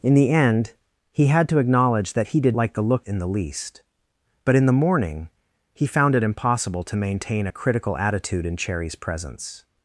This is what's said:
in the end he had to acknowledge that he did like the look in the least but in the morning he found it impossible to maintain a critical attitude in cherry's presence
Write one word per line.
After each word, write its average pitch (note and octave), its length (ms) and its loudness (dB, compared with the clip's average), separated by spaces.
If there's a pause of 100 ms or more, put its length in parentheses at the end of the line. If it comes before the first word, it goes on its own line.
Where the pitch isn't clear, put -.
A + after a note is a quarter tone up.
in C3+ 120 4
the C#3 140 6
end A#2+ 440 2 (400)
he D3 140 2
had D#3+ 220 2
to D#3 100 2
acknowledge B2 540 2
that A2 160 -2
he D#3 100 0
did B2+ 160 2
like A#2 180 -2
the G#2+ 80 -4
look A#2+ 240 0
in G2+ 140 -4
the F2 80 -4
least F#2 560 -6 (600)
but B2+ 120 2
in C3 100 4
the B2+ 80 4
morning A#2+ 560 0 (440)
he D3 120 -2
found C#3+ 300 2
it A#2 80 4
impossible G#2+ 600 -2
to - 120 -8
maintain G2+ 520 -2
a F#2 60 -6
critical A2+ 460 -2
attitude F#2+ 480 -2
in E2+ 120 -4
cherry's E2+ 380 -6
presence - 680 -10 (180)